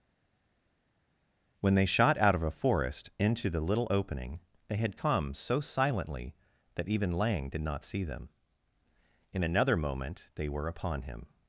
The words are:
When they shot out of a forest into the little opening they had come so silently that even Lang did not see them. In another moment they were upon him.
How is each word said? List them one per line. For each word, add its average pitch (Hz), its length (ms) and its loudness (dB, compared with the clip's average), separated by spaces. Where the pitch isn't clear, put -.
When 98 140 4
they 98 120 6
shot 120 320 4
out 101 160 6
of 82 80 0
a 80 80 0
forest 76 680 0
into 110 320 2
the 80 100 0
little 104 280 0
opening 76 520 -2
they 104 80 -4
had 104 220 -2
come 87 400 0
so - 260 -2
silently 78 720 -2
that 87 140 -4
even 101 220 2
Lang 87 380 0
did 78 120 -4
not 76 240 -4
see 101 200 -4
them. 64 260 -8
In 92 120 0
another 101 320 4
moment 69 600 -4
they 76 140 -4
were 73 180 -4
upon 78 360 -4
him. 57 240 -12